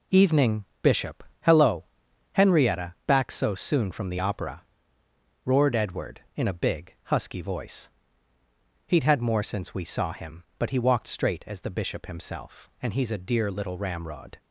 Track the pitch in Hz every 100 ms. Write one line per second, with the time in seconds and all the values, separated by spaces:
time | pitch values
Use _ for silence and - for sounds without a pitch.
0 | _ 185 190 151 123 107 - _ 143 120
1 | - - - _ - 160 135 85 _ _
2 | _ _ _ - 202 170 123 87 87 -
3 | - 135 131 - 120 95 - 143 98 -
4 | 95 90 95 - 76 71 _ _ _ _
5 | _ _ _ _ - 135 143 113 104 90
6 | 62 - _ - 117 87 123 78 82 _
7 | - 135 - 90 87 87 - - - _
8 | _ _ _ _ _ _ _ _ _ 170
9 | 131 139 117 110 - 104 90 98 85 -
10 | 87 85 80 80 _ _ 110 127 120 120
11 | - - 117 85 - 101 - 95 98 87
12 | - 82 - 85 55 - - _ 123 107
13 | 117 104 90 117 104 98 95 90 95 87
14 | 80 76 - - _